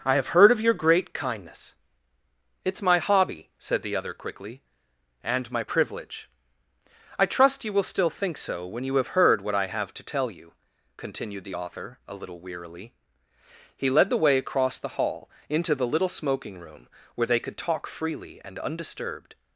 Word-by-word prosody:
"I 130 0 +3
have 135 -2 +1
heard 200 +6 +10
of 235 -3 +2
your 230 +1 +5
great 165 -1 +3
kindness." - - -6 0.9
"It's 185 +2 -2
my 180 -2 +6
hobby," 185 - +1
said - - -2
the - - -3
other - - -4
quickly, - - -10 0.6
"and 125 0 -2
my - - -1
privilege." - - -2 0.9
"I - - +6
trust 270 -1 +4
you 210 - -3
will 200 0 +3
still 180 -2 +1
think 175 -3 -4
so 90 - -4
when 120 +8 -6
you 135 +1 -3
have 135 +7 +1
heard 115 - +6
what 105 +1 -3
I 100 -1 +2
have 100 0 -4
to - - -10
tell 135 -4 -2
you," 85 -3 -18 0.4
continued 100 -3 -7
the 95 - -7
author, 90 0 -8
a - - -10
little 90 -3 -11
wearily. 90 +4 -11 0.8
He 135 - 0
led 150 +8 +5
the - - +2
way 145 -4 +5
across 130 0 0
the - - -9
hall - - -2 0.2
into 155 +1 +1
the 130 -3 -1
little 160 +8 +1
smoking 135 - -3
room 75 -7 -17 0.3
where 120 -1 0
they 120 -1 +3
could - - -9
talk 165 -2 -2
freely 160 0 -6
and 95 -1 -11
undisturbed. 165 +1 -6
135 Hz, 180 wpm, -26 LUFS, -, 0.9 s, heard